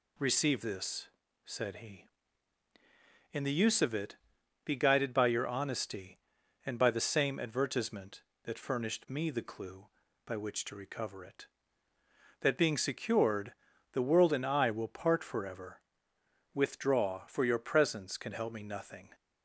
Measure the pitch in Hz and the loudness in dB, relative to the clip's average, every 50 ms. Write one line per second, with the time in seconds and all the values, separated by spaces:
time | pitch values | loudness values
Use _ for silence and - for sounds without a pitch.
0 | _ _ _ _ 143 131 123 - - 151 139 113 - 113 98 92 - - - - | _ _ _ _ 0 0 2 2 2 2 0 0 -2 -4 -4 -4 -6 -8 -8 -10
1 | - - _ _ _ _ _ _ _ - - - 113 101 92 - 113 107 98 87 | -12 -14 _ _ _ _ _ _ _ -16 -8 -6 -6 -6 -6 -10 -14 -16 -16 -18
2 | - _ _ _ _ _ _ _ _ _ _ _ _ _ _ _ _ _ _ _ | -20 _ _ _ _ _ _ _ _ _ _ _ _ _ _ _ _ _ _ _
3 | _ _ _ _ _ _ - 147 139 139 143 156 208 226 214 - 165 123 110 104 | _ _ _ _ _ _ -6 -4 -2 0 2 4 4 4 4 4 2 2 2 -4
4 | 101 - - _ _ _ _ _ _ _ _ _ _ - 143 123 147 139 139 139 | -4 -6 -12 _ _ _ _ _ _ _ _ _ _ -6 -2 2 4 4 6 4
5 | 139 131 123 135 123 123 117 117 123 - 123 131 143 143 123 - - - - 101 | 2 2 4 4 4 4 4 2 0 -2 -2 -4 -2 -4 -4 -6 -6 -6 -8 -10
6 | 92 95 - _ _ _ _ _ _ _ _ _ _ 139 123 117 127 123 110 113 | -10 -14 -20 _ _ _ _ _ _ _ _ _ _ -8 0 4 4 4 4 4
7 | - - - 156 143 139 135 135 123 113 104 127 139 131 - 127 110 - - 101 | -2 0 2 0 0 0 -2 -6 -8 -4 -2 -2 -2 0 0 -2 -2 -2 -6 -10
8 | 95 98 - - _ _ _ _ _ - 113 - - - 135 120 117 110 - - | -12 -14 -18 -20 _ _ _ _ _ -10 -10 -10 -4 -4 -4 -2 -2 -4 -6 -8
9 | - - 131 147 165 160 131 117 - - - - 101 92 95 95 101 _ _ _ | -10 -8 -6 -4 -4 -2 -4 -4 -6 -6 -10 -10 -10 -10 -10 -14 -18 _ _ _
10 | _ _ _ _ _ - 120 107 104 107 - - - - 104 101 98 _ - - | _ _ _ _ _ -6 -6 -4 -4 -6 -6 -6 -8 -8 -10 -12 -14 _ -8 -6
11 | 113 101 98 95 90 98 - - - _ _ _ _ _ _ _ _ _ _ _ | -6 -6 -8 -12 -16 -16 -18 -20 -20 _ _ _ _ _ _ _ _ _ _ _
12 | _ _ _ _ - - _ _ - 139 127 - 170 160 151 - - - 127 - | _ _ _ _ -20 -20 _ _ 0 0 2 4 2 2 2 0 -2 -4 -6 -6
13 | - - 233 220 147 110 104 101 101 - - _ _ _ _ _ _ _ _ 135 | -4 0 4 4 4 4 2 0 -4 -8 -14 _ _ _ _ _ _ _ _ -2
14 | 123 131 156 180 180 160 151 127 127 131 139 147 135 120 107 110 113 110 _ - | 2 6 6 6 8 6 4 0 0 0 2 2 2 2 2 -2 -4 -6 _ -2
15 | - 165 165 165 - - - 117 98 95 92 92 92 - - - _ _ _ _ | 2 2 2 2 0 -6 -6 -4 -4 -6 -8 -10 -12 -14 -14 -18 _ _ _ _
16 | _ _ _ _ _ _ _ _ _ _ _ 139 139 - - _ - 135 135 123 | _ _ _ _ _ _ _ _ _ _ _ 0 0 0 0 _ 2 4 4 4
17 | 104 95 92 95 - - - - 131 120 120 117 - - - 156 147 - - 107 | 4 2 -2 -6 -10 -6 -2 0 2 4 2 2 0 4 4 4 4 4 0 -8
18 | 95 92 - - - 120 101 - 113 113 117 110 104 104 101 101 - - - 95 | -8 -10 -10 -8 -8 -8 -6 -4 -6 -6 -6 -8 -8 -8 -8 -10 -8 -12 -14 -16
19 | 95 - - _ _ _ _ _ | -16 -20 -20 _ _ _ _ _